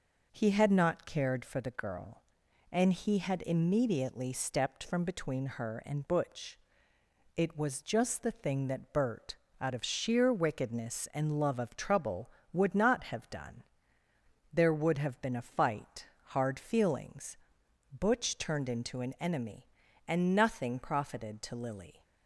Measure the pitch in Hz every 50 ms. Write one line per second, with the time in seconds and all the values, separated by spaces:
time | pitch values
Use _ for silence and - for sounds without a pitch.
0 | _ _ _ _ _ _ _ - 220 208 196 202 214 208 196 185 175 165 160 -
1 | - - - 147 135 131 131 127 - - - 135 113 127 - - - 101 90 90
2 | 101 107 117 - _ _ _ _ _ _ _ _ _ - - 175 185 190 180 -
3 | - 214 208 196 170 185 190 175 - - 170 165 165 170 190 226 254 233 185 135
4 | 131 127 - 120 127 127 127 - - - - 147 131 135 _ _ - - - 175
5 | 175 175 180 - - 151 131 131 135 135 - - 123 110 110 120 - - 143 147
6 | 139 - 175 170 - - - - - - - _ _ _ _ _ _ _ _ _
7 | _ _ _ _ _ _ _ - 165 160 - 147 151 147 131 - _ - - 220
8 | 247 233 - - - 160 - - - 147 135 135 135 131 131 127 - _ - 151
9 | 135 120 110 - _ - - _ _ _ _ - 131 131 127 117 - - - -
10 | - - 233 240 247 254 247 190 165 156 147 - 135 110 117 117 113 120 - -
11 | - - - 147 151 151 151 147 147 143 131 123 123 - - - - - 202 196
12 | 143 110 92 87 117 - - - _ _ - 170 196 185 185 202 214 247 254 -
13 | - - - 110 - _ - 85 71 65 - 120 - _ _ _ _ _ _ _
14 | _ _ _ _ _ _ _ _ _ _ - 156 165 165 156 151 151 165 156 135
15 | 147 143 123 _ - 131 123 120 - - - - 156 127 107 110 - _ _ -
16 | - - _ _ _ - - 135 131 135 135 - - - - 226 214 180 139 -
17 | 101 - - - - - - - - _ _ _ _ _ _ _ _ _ 139 127
18 | 180 208 247 247 - - - _ - - 156 147 135 123 120 117 120 - - 127
19 | 123 131 131 _ 147 175 170 135 117 110 98 - - _ _ _ _ _ _ _
20 | _ - 165 175 180 180 185 202 220 220 - - 139 120 120 131 - - 156 143
21 | 143 - - 123 120 107 107 107 - - 123 120 120 117 107 98 90 - - -
22 | _ _ _ _ _